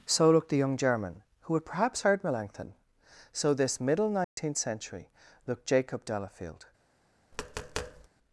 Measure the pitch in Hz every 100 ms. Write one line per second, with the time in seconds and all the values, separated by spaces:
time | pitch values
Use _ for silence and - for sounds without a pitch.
0 | - - 160 160 156 143 135 131 131 117
1 | 98 - _ _ - 160 - 165 240 -
2 | 202 202 180 120 101 - - - _ _
3 | _ - - - 151 139 131 - 127 165
4 | 214 202 180 - 156 143 127 110 - 92
5 | 80 _ - - - 120 - 131 127 120
6 | - 104 95 - 85 - - _ _ _
7 | _ _ _ - - - - - - -
8 | - _ _